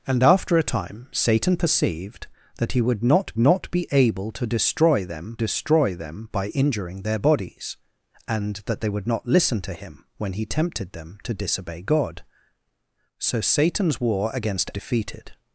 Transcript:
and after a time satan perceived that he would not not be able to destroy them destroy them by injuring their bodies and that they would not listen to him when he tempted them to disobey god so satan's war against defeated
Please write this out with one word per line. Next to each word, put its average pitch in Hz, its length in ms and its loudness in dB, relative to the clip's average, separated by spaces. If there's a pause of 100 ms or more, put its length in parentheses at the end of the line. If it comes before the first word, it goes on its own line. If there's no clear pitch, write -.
and 127 160 2
after 170 340 6
a 160 60 4
time 110 480 -4
satan 120 460 2
perceived 95 680 -2 (300)
that - 160 -2
he 127 80 4
would 113 220 0
not 143 340 4
not 139 320 4
be 175 200 -2
able 110 420 2
to 123 140 -4
destroy 120 580 2
them 90 340 -8
destroy 117 600 0
them 85 360 -10
by 101 180 -2
injuring 104 540 -2
their 107 160 -2
bodies 117 580 0 (500)
and 104 380 -2
that 110 160 -2
they 110 80 0
would 101 180 -2
not 117 180 -2
listen 120 360 2
to 95 120 -8
him 87 320 -14 (120)
when 101 160 -4
he 107 120 -4
tempted 147 480 -4
them 82 300 -12
to 120 100 -6
disobey 90 480 -6
god 104 420 -2 (960)
so - 220 -2
satan's 160 600 0
war 110 320 0
against 104 380 -2
defeated - 600 -6 (220)